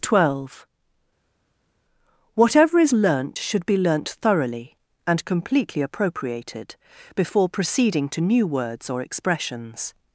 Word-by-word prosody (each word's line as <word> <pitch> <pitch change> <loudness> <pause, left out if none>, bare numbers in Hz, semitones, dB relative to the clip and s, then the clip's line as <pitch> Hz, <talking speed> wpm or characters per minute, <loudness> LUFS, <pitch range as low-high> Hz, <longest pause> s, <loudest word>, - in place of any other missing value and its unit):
Twelve, 140 - +1 1.7
Whatever 305 +9 +6
is 310 -5 +5
learnt 160 - +1
should 205 -5 -3
be 205 - +2
learnt 165 -5 +1
thoroughly, 130 - -1 0.3
and 170 -2 +1
completely 185 - -1
appropriated, 135 - -6 0.4
before 190 +1 +1
proceeding 190 - 0
to 160 - -5
new 220 +5 +3
words 125 -5 -5
or 125 -1 -4
expressions. 120 -8 -5
170 Hz, 105 wpm, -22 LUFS, 135-210 Hz, 1.7 s, Whatever